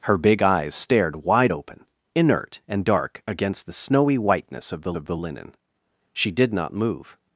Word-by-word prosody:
Her 105 - +3
big 105 0 +4
eyes 90 -7 +2
stared 75 -1 +1
wide 125 -2 +4
open, 75 -4 -8 0.3
inert 165 -3 +1
and 100 -3 -3
dark - - 0
against 100 -1 -3
the 85 - -13
snowy 140 +7 +3
whiteness 105 -4 -1
of 75 - -9
the 90 - -5
of 80 -4 -8
the 85 -1 -5
linen. 80 -3 -10 0.6
She - - +1
did 125 -3 +1
not 85 -5 -3
move. 110 +1 -5
100 Hz, 180 wpm, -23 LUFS, 85-115 Hz, 0.6 s, big